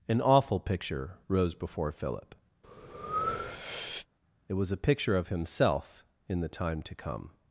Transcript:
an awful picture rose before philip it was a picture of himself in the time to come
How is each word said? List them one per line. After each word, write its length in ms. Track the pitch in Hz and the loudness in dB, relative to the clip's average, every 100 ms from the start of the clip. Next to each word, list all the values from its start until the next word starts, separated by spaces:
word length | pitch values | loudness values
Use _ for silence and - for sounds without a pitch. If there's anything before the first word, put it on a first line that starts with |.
| - | 2
an 140 | 113 | 2
awful 380 | 127 139 - 95 | 8 6 6 -2
picture 600 | - 92 - 69 69 - - | 0 -2 -2 -4 -6 -10 0
rose 260 | 95 87 | 2 2
before 380 | - 87 - 76 | -2 -8 -4 -4
philip 420 | - 71 55 - - _ _ - - - 1077 1077 1077 1077 1077 1077 - - - - - - _ _ _ - | -2 -4 -4 -10 -20 _ _ -20 -20 -18 -14 -6 -2 -2 -4 -8 -10 -10 -8 -8 -8 -12 _ _ _ -4
it 60 | |
was 180 | 95 92 | -2 0
a 60 | 95 | 2
picture 400 | - 139 - 95 | 2 2 4 2
of 120 | 85 | 2
himself 760 | 90 82 - 123 69 - - _ _ - | -2 -2 2 4 2 -4 -20 _ _ -4
in 120 | 90 | -2
the 80 | 82 | -2
time 340 | - 85 80 | -4 -4 -4
to 120 | - | -6
come 360 | - - 60 50 _ _ | -10 -8 -8 -10 _ _